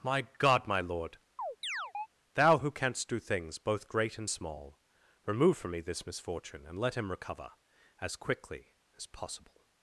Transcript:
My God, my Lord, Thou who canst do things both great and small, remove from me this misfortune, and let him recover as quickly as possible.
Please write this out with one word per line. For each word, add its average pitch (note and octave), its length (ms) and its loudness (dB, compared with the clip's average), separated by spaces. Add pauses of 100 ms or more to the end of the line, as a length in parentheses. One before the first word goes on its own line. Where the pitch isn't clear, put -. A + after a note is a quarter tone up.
My C3 220 2 (140)
God, C3 260 8
my G2 160 4
Lord, F2 360 -2 (1200)
Thou D3+ 240 8
who C#3+ 100 -2
canst - 380 -2
do A#2+ 100 -2
things F2 400 -2
both G#2+ 300 -2
great A2 320 0
and G#2+ 100 -4
small, D2 520 -8 (440)
remove C3+ 320 4
from - 140 -6
me E2+ 100 -2
this E2+ 260 -6
misfortune, E2 600 -8
and E2 120 -8
let A#2+ 180 0
him G#2+ 140 -2
recover D#2+ 420 -6 (480)
as - 180 -6
quickly - 560 -6 (200)
as - 120 -14
possible. - 580 -14 (180)